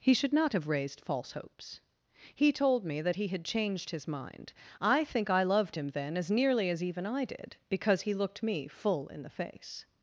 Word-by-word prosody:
"He 260 -1 +7
should 280 +4 +1
not 305 -3 +4
have 175 -7 0
raised 140 -2 -2
false - - -5
hopes." - - -12 0.5
"He 295 0 +5
told 260 -7 +3
me 150 -2 -3
that 175 +2 0
he 205 +1 -2
had 180 -2 -4
changed 195 -3 -1
his 160 -5 -6
mind. 145 -4 -8 0.3
I 310 - +5
think 230 -9 -1
I 185 0 +6
loved 190 -2 +2
him 145 -3 -4
then 145 +3 -4
as 180 +2 -1
nearly 240 -4 +4
as 175 -1 -1
even 180 +1 -3
I 265 +5 -1
did, - - -11
because 195 -1 +2
he 210 - -1
looked 200 +1 -3
me 205 -11 -1
full 155 -1 -2
in - - -12
the - - -12
face. - - -9
190 Hz, 215 wpm, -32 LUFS, 165-225 Hz, 0.5 s, He